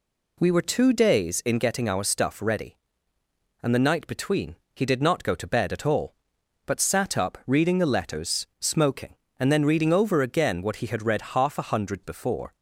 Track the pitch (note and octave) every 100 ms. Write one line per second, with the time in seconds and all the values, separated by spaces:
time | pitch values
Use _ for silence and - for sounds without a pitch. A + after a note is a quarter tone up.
0 | _ _ _ _ F3 F3 - - B3+ A#3
1 | A3 B2+ E2 - B2 A#2 A#2+ - A#2 F#2+
2 | G2+ - F2+ - G#2 G#2 B1+ _ _ _
3 | _ _ _ _ _ _ A#2 B2 C3+ E3
4 | - A2+ - G3 D#2 F2 _ - B2+ C3
5 | D3+ F3+ - F2+ - A#2+ G2 F2+ C#3+ C3+
6 | C#2 _ _ _ _ _ - - - F#3+
7 | F#3+ B2 F#2 - - C#3+ E3 F#3 E3 A2
8 | F2 D2+ E2+ - - _ - - D3 -
9 | - - _ _ C3 D3+ D3 D#3+ D#3+ F3
10 | A3 E3+ B2+ E3 C#3+ F2 G2 - A#2+ A2+
11 | G#2+ G#2 - C3 C#3 - - A2+ G2+ G2
12 | - - C3 E2+ A#1+ _